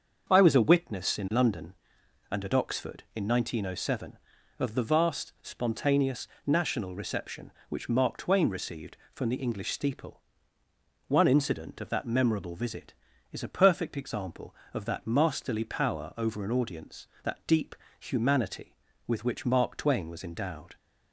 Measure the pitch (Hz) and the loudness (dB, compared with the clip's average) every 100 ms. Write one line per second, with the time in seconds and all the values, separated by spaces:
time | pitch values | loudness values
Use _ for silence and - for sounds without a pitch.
0 | _ _ _ 190 185 135 107 175 - 98 | _ _ _ 8 10 8 8 6 4 -6
1 | - - 95 117 123 85 80 - _ _ | -4 -4 0 4 4 2 -10 -16 _ _
2 | _ _ _ 101 95 143 - - 107 - | _ _ _ -4 0 0 0 -8 -8 -12
3 | - 113 101 123 120 117 98 92 - 120 | -10 -6 0 0 0 -2 -2 -4 -4 -4
4 | 80 - _ _ _ _ 123 113 117 156 | -6 -14 _ _ _ _ -2 -2 2 2
5 | 170 - - _ - - 120 113 147 143 | 2 -2 -12 _ -18 -4 -2 0 2 2
6 | 135 127 - - - 165 165 - 95 92 | 2 -2 -12 -8 0 0 0 -4 -4 -6
7 | - 120 - - 90 _ _ - - 123 | -4 -6 -6 -14 -14 _ _ -8 0 2
8 | 127 - - 196 143 92 - 82 78 - | 2 -2 0 2 2 0 -6 -10 -12 -16
9 | _ - 117 131 123 101 95 - 143 135 | _ -4 -2 0 -2 -4 -6 -4 -4 -4
10 | 87 - _ _ _ _ _ _ _ _ | -12 -16 _ _ _ _ _ _ _ _
11 | _ 143 170 143 - - 82 - 104 113 | _ 4 6 4 2 -4 -6 -10 -4 -4
12 | - 120 123 107 87 85 117 87 - _ | 0 2 2 0 -6 -6 -6 -6 -14 _
13 | _ _ _ - 113 - 190 170 160 143 | _ _ _ -10 -10 4 6 6 -4 -6
14 | - 107 92 - 95 - - 117 104 101 | -6 -6 -6 -10 -14 -14 -8 -6 -4 -4
15 | 107 123 160 - - 110 113 - 135 80 | 0 2 2 0 -4 -4 -4 -2 -2 -2
16 | 78 - 113 104 101 127 110 82 80 - | -6 -4 -4 -2 -2 -2 -2 -6 -12 -18
17 | - _ 113 - - 160 - - - _ | -20 _ -8 -8 0 0 0 -14 -20 _
18 | - 123 120 143 104 - - _ _ _ | -6 0 2 2 0 -6 -16 _ _ _
19 | - 113 117 - 123 127 120 - 147 123 | -4 -2 -2 -2 0 2 2 0 0 0
20 | 82 85 87 85 95 78 76 - _ _ | -4 -8 -8 -6 -6 -8 -14 -20 _ _
21 | _ | _